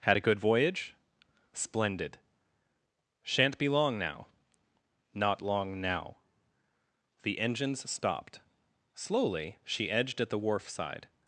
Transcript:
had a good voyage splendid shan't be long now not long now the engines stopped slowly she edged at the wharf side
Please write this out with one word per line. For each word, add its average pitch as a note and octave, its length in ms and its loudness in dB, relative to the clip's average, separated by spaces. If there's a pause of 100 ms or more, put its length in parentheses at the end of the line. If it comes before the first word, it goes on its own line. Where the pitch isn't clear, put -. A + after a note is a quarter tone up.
had G2+ 160 6
a G#2 60 4
good G#2 180 4
voyage A#2+ 560 2 (560)
splendid F#2+ 680 -2 (1040)
shan't C3+ 360 2
be D3 100 0
long C#3+ 300 2
now D#2 300 -4 (880)
not G2+ 280 0
long G2 400 -2
now F#2 340 -4 (1040)
the G#2 160 -2
engines B2 520 -2
stopped - 500 -4 (540)
slowly G2 680 -2
she - 260 -2
edged B2+ 300 0
at A2+ 80 0
the G#2+ 100 -2
wharf G#2+ 300 0
side - 400 -8 (180)